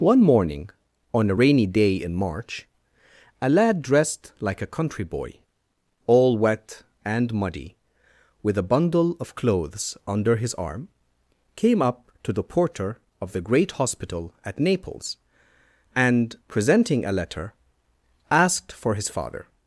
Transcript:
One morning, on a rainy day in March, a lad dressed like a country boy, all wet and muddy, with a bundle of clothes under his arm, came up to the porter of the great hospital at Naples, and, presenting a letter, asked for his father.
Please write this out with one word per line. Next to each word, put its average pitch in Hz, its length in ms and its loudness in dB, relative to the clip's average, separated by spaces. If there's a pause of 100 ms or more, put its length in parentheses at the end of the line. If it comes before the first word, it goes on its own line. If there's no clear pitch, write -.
One 233 220 6
morning, 95 480 2 (420)
on 110 160 2
a 95 60 0
rainy 127 320 4
day 98 280 2
in 87 220 -6
March, 92 500 -8 (760)
a 127 80 -2
lad 196 320 2
dressed 139 580 0
like 98 220 -4
a - 120 -8
country 151 300 -4
boy, 71 300 -8 (720)
all 123 320 6
wet 110 460 -2 (200)
and 113 300 -2
muddy, 95 420 -6 (680)
with 104 160 0
a 92 120 -4
bundle 170 500 2
of - 160 -12
clothes 92 640 -2 (100)
under 107 300 0
his 113 160 -6
arm, 90 340 -10 (680)
came 220 260 2
up - 300 -2 (120)
to - 80 -4
the 98 120 -4
porter 113 540 -4 (220)
of 92 140 -12
the 92 80 -4
great 127 320 0
hospital 87 600 -6 (140)
at 104 140 -10
Naples, - 560 -4 (800)
and, 123 400 2 (120)
presenting 143 560 2
a 98 80 -4
letter, 90 420 -6 (760)
asked 170 420 0
for - 220 -4
his 104 140 -6
father. - 400 -10 (180)